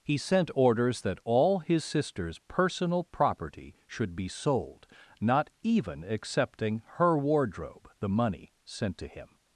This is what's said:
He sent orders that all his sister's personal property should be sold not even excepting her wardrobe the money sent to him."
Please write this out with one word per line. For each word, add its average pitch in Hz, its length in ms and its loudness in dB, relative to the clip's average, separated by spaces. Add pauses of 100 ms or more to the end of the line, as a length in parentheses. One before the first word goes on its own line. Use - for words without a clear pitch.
He 147 140 0
sent 185 380 2
orders 123 460 4
that 95 220 -2
all 151 360 4
his 160 260 0
sister's 92 640 -4
personal 175 560 0
property 82 720 -4 (120)
should 95 280 -4
be 92 120 -4
sold - 600 -2 (320)
not 131 300 2 (120)
even 107 420 0
excepting 110 760 -2 (140)
her 170 220 4
wardrobe 139 720 -2 (100)
the 104 100 -2
money 104 420 0 (140)
sent - 320 -6
to 147 100 -10
him." - 300 -16 (180)